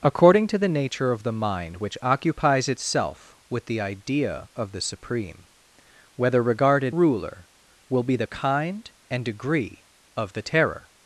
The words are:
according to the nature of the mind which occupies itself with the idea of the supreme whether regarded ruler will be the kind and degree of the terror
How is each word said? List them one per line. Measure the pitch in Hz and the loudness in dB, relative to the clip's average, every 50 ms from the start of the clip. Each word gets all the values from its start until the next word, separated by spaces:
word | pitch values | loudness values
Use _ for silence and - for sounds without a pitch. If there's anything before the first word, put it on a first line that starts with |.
| - | 2
according | 143 - - 175 175 185 214 220 | 0 4 8 8 8 8 6 2
to | 208 - | 0 0
the | 196 202 190 | 0 0 0
nature | 160 147 139 131 - - 135 127 | 0 0 -2 -2 -2 -2 0 0
of | 123 107 | 0 -2
the | 104 123 | -2 -4
mind | 113 110 110 104 98 90 87 82 87 | -4 -2 -2 -2 -2 -4 -6 -8 -8
which | 90 107 101 - - | -6 -6 -6 -6 -4
occupies | - 123 135 - - 165 151 - - 147 139 131 127 | 0 0 0 0 0 -4 -2 2 2 2 2 2 2
itself | - 127 - - - - 143 101 76 - - - - - _ _ _ | -2 -4 -4 -4 -2 -2 -2 -2 -2 -6 -12 -20 -20 -20 _ _ _
with | 127 120 - | -6 -6 -4
the | - 117 107 | -4 -4 -4
idea | 101 98 101 98 - - 135 147 139 104 78 67 - - _ | -4 -4 -6 -8 -6 -4 -2 -2 -2 -2 -4 -8 -10 -12 _
of | - 110 98 | -8 -8 -8
the | 101 92 | -6 -8
supreme | - - 104 - - - 120 120 104 87 80 - - _ _ _ _ _ _ - _ _ _ - - _ _ | -8 -8 -8 -10 -8 -6 -4 -4 -4 -8 -14 -20 -20 _ _ _ _ _ _ -20 _ _ _ -20 -20 _ _
whether | - 123 123 123 123 | 0 0 4 4 4
regarded | 117 123 117 107 135 139 139 143 135 127 | 4 4 2 4 4 4 4 4 2 0
ruler | 139 170 175 156 127 98 80 - - - 87 _ _ _ _ _ _ _ _ _ | 2 4 4 4 4 0 -4 -8 -12 -14 -20 _ _ _ _ _ _ _ _ _
will | 131 123 120 | 0 0 2
be | 127 131 | 2 0
the | 113 110 | 0 -2
kind | - - - - 135 139 143 151 170 196 214 233 - _ _ _ _ | -6 -6 -4 -2 0 0 0 -2 -4 -6 -8 -12 -18 _ _ _ _
and | 127 123 120 | -6 -4 -4
degree | 117 107 104 123 135 160 156 110 - - - _ _ _ _ _ _ _ | -6 -6 -6 -4 -2 0 0 -2 -4 -8 -18 _ _ _ _ _ _ _
of | 120 110 95 | -6 -6 -6
the | - 110 | -6 -10
terror | - - - 160 156 104 76 - - _ _ _ _ | -8 0 2 2 2 2 -2 -8 -14 _ _ _ _